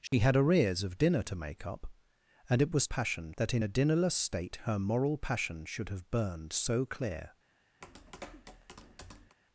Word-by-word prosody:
She 130 - 0
had 130 +4 +4
arrears 135 - +4
of 95 -3 -7
dinner 165 - +3
to - - -6
make 75 -5 -11
up, - - -11 0.6
and 125 +2 +3
it 145 +3 +2
was 145 -5 +5
passion 85 -10 -5
that 115 +2 -2
in 120 - +1
a 110 - -1
dinnerless 155 - +2
state 90 +2 +3
her 110 -2 -2
moral 125 +9 -1
passion 85 -10 -5
should 105 0 -8
have 95 -2 -11
burned 90 -8 -4
so 125 +2 +3
clear. - - -8
115 Hz, 155 wpm, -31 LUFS, 90-135 Hz, 0.6 s, was